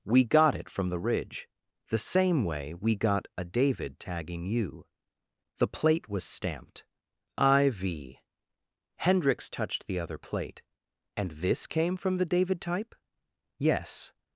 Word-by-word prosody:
We 125 +4 +5
got 155 +4 +5
it - - -9
from 95 -2 -3
the 90 -1 -3
ridge, - - -3 0.4
the 110 - +1
same 180 - +4
way 75 -4 -4
we 110 +6 0
got 100 -1 0
a 90 - -4
David 125 +9 -1
tagging 85 -1 -6
you." 110 -1 -3 0.7
The - - +2
plate 155 -4 +1
was 100 -3 -2
stamped: - - -2 0.5
I 140 +1 +6
V. 85 - -6 0.8
Hendricks 175 -7 +2
touched - - -4
the 90 - -3
other 85 - -6
plate. - - -7 0.5
"And 100 -4 -3
this 80 +4 +1
came 170 +3 0
from 185 0 -1
the 185 - +1
David 180 +1 +1
type?" 180 +6 -4 0.6
"Yes." - - 0
115 Hz, 140 wpm, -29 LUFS, -, 0.8 s, I